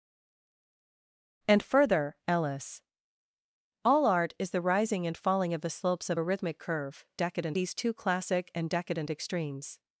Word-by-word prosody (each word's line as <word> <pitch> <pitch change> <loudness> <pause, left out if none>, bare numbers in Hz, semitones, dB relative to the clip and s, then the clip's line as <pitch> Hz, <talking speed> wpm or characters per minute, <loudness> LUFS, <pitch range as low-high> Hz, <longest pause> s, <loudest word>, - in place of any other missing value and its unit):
And 210 -1 +8
further, 210 - +4
Ellis: 150 -6 -1 1.0
"All 275 +5 +6
art 175 -5 +3
is 190 - -3
the 180 - +1
rising 185 0 +1
and 165 - -5
falling 190 -2 +1
of 165 - -2
the 165 0 -2
slopes 180 -2 -1
of 170 -2 0
a 165 - +1
rhythmic 180 -3 -2
curve 150 -4 -5
decadent 175 -1 -2
these 185 +1 -1
two 235 -1 -1
classic 185 -3 -1
and 165 -1 -3
decadent 170 -2 -2
extremes. 150 -3 -5
175 Hz, 145 wpm, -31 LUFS, 165-190 Hz, 1.0 s, And